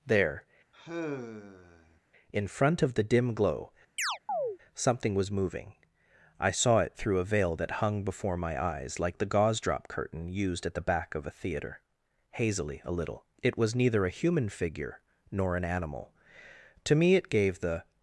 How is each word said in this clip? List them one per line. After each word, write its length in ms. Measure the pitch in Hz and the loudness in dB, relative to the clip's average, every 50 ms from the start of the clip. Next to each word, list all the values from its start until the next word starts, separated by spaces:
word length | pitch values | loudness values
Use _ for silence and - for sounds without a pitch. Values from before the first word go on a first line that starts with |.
| _ | _
There, 400 | - 113 101 92 78 69 - - _ _ _ _ _ _ - - 165 170 170 165 156 143 131 120 113 110 107 101 101 95 92 90 87 85 85 82 82 _ _ _ _ _ _ _ _ | 4 4 6 6 4 0 -6 -14 _ _ _ _ _ _ -20 -14 -10 -8 -6 -4 -4 -6 -6 -8 -12 -12 -14 -16 -18 -20 -20 -20 -20 -20 -20 -20 _ _ _ _ _ _ _ _ _
in 160 | - 101 101 | -4 -4 -4
front 340 | 95 - - 139 147 170 - | -4 2 2 4 4 6 4
of 120 | 165 135 120 | 2 2 2
the 100 | - 107 | 0 2
dim 300 | 107 123 120 123 123 110 | 4 4 4 4 2 0
glow, 380 | 107 104 92 73 55 - - _ _ - _ _ - - - 932 - _ - 807 659 554 466 392 - - _ _ | 2 2 2 2 0 -8 -12 _ _ -20 _ _ -6 -6 -6 -6 -8 _ -4 -2 -2 -2 -2 -4 -8 -16 _ _
something 420 | - - 135 120 123 - 113 98 | -2 0 0 0 2 0 0 0
was 160 | 98 98 101 | 0 0 0
moving. 420 | 104 98 95 90 - - - 95 - _ _ _ _ _ _ _ _ _ - _ _ _ | 0 -2 -2 -2 -4 -8 -12 -12 -20 _ _ _ _ _ _ _ _ _ -20 _ _ _
I 120 | - 98 | -2 0
saw 280 | - - - 123 113 104 | 0 2 4 4 6 4
it 160 | 85 - _ | 4 2 _
through 240 | - - 110 95 92 | -4 -2 0 0 0
a 40 | 90 | 0
veil 320 | 101 107 104 95 85 82 | 2 2 2 2 2 0
that 260 | 87 85 - - - | -2 -4 -4 -2 -2
hung 200 | 113 104 104 104 | 0 0 0 -2
before 340 | 98 98 92 - - 101 87 | -2 -4 -6 -4 -4 -4 -2
my 240 | 87 87 82 78 64 | -2 -2 -4 -2 -2
eyes 380 | 82 87 78 69 65 - - - | -2 -2 -4 -4 -8 -8 -4 -2
like 200 | 85 87 - _ | -4 -4 -2 _
the 80 | 104 | -4
gauze 340 | 98 - 101 104 110 113 107 | 0 2 2 4 4 2 0
drop 280 | - 95 73 64 - - | -2 -2 -2 -4 -6 -8
curtain 400 | - - - - - 78 82 87 | -8 -8 -8 -6 -8 -10 -8 -6
used 380 | 92 101 101 92 87 85 - | -4 -2 -2 -2 -2 -4 -6
at 80 | 87 - | -4 -6
the 80 | 85 | -4
back 320 | 82 - 90 82 82 _ - | -2 0 0 0 -2 _ -8
of 120 | 78 71 | -8 -8
a 80 | 76 - | -8 -12
theater 460 | - - 95 78 71 - - - - _ _ _ _ _ _ _ _ _ _ | -8 -6 -4 -4 -4 -6 -8 -14 -16 _ _ _ _ _ _ _ _ _ _
hazily 500 | - - 120 110 101 87 73 76 69 - - | -4 -2 -2 0 0 -2 -4 -6 -8 -10 -6
a 60 | - | -4
little. 340 | 87 87 80 - - - _ _ _ _ - | -4 -2 -2 -4 -8 -12 _ _ _ _ 0
It 120 | 123 - | 0 2
was 200 | - 92 107 117 | 2 0 2 2
neither 280 | 123 123 123 113 104 95 | 2 2 4 4 4 2
a 120 | 90 - | 0 0
human 320 | - - 170 175 160 120 98 | 0 0 2 2 2 0 -2
figure 520 | - - 90 82 76 76 71 60 - - _ _ _ _ _ _ | -2 -4 -4 -4 -4 -6 -8 -8 -8 -14 _ _ _ _ _ _
nor 260 | 101 98 95 90 87 | -2 0 0 2 0
an 80 | 90 90 | 0 0
animal. 460 | 85 87 90 87 76 71 62 - - _ _ _ _ - - - - - - - - _ _ _ | 0 -2 -2 -2 -4 -6 -10 -10 -14 _ _ _ _ -20 -20 -20 -20 -20 -20 -20 -20 _ _ _
To 100 | - 151 | 2 4
me 180 | 151 170 180 190 | 6 6 6 6
it 160 | 185 - - | 4 2 2
gave 300 | - 107 101 95 87 - | 2 2 2 2 0 -2
the 240 | - 87 82 82 - _ _ _ | -4 -4 -4 -4 -8 _ _ _